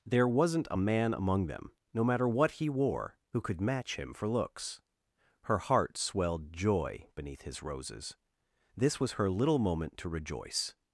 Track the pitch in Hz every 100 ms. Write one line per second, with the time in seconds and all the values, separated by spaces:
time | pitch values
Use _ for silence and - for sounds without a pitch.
0 | - 123 123 120 170 165 - 92 98 110
1 | 113 - 95 95 85 60 - _ _ 110
2 | 117 123 123 117 156 - 156 135 135 65
3 | 50 _ _ 120 - 85 107 131 - -
4 | 65 - 107 117 90 - - - _ _
5 | _ _ _ _ - 104 - 127 82 -
6 | - 98 87 85 78 80 104 95 71 50
7 | - - 71 67 - 67 73 69 67 55
8 | - - _ _ _ _ _ - 135 -
9 | 131 - 98 95 143 147 101 82 78 -
10 | 87 80 78 65 50 - - - _